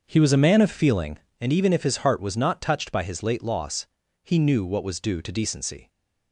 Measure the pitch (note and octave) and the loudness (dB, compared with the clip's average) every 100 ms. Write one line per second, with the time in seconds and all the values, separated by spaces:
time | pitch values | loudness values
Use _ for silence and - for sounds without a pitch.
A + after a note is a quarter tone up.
0 | _ E3 D3+ C#3 D3+ G#3+ G#3+ - D3+ G2+ | _ 2 4 6 6 6 4 2 2 2
1 | D2+ D2+ _ _ B2 E3 F#3+ E3+ C#3+ - | -2 -10 _ _ -2 0 2 2 0 0
2 | C#3 A#2+ G2 G2+ C#3+ - - C#3+ - G2+ | 0 0 -4 -2 -2 -2 -4 -4 -2 -4
3 | F2 E2+ G#2+ A#2 A2 G2+ D2 - - _ | -4 -6 -4 -4 -4 -6 -6 -10 -12 _
4 | _ _ - E3+ D3 B2+ F2+ G2 F#2+ F2 | _ _ -2 2 4 2 0 -4 -4 -6
5 | A2 F2 D#2+ F#2+ G#2+ - - C#2+ _ _ | -4 -4 -6 -6 -6 -6 -10 -12 _ _
6 | _ _ _ | _ _ _